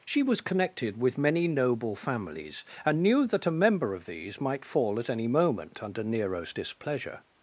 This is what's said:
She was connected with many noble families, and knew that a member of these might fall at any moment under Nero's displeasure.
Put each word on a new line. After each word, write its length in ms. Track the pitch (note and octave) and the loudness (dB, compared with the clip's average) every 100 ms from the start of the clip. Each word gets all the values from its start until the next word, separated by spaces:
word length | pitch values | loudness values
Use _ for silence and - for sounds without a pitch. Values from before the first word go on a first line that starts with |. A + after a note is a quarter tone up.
She 180 | - C#4+ | 0 2
was 180 | C#4 A3+ | 4 2
connected 560 | - F#3 F#3 - A#2 G#2+ | 2 2 2 0 -4 2
with 220 | B2+ C3+ | 0 4
many 280 | C#3+ E3+ E3+ | 2 4 2
noble 480 | C#3+ B2 A#2 A2+ | 2 2 2 -2
families, 680 | G2+ - A#2+ F2+ D#2 D2+ D2 - - | -4 -4 -4 -4 -8 -10 -14 -16 -4
and 180 | D3+ D#3 | 0 2
knew 240 | F#3+ C4 C4+ | 4 4 2
that 180 | G3 | 0
a 140 | F3+ D#3+ | 0 4
member 340 | G#3+ G3 A#2+ | 4 4 0
of 140 | F#2+ E2+ | -4 -8
these 340 | E2 F2+ - | -8 -10 -4
might 240 | C3+ C3+ | -4 -4
fall 340 | - D#3 A2 G#2+ | -2 0 2 0
at 120 | A#2+ | -2
any 160 | A#2 A#2 | -2 0
moment 560 | C#3+ F3 G#2 D#2 - | 2 2 0 -6 -10
under 200 | G#2+ G#2 | -8 -4
Nero's 500 | A2 A2+ G2 F2+ D#2+ | -2 -2 -2 -4 -6
displeasure. 720 | - E2 - D3 D3 - - _ _ | -8 -8 -8 -6 -6 -6 -12 _ _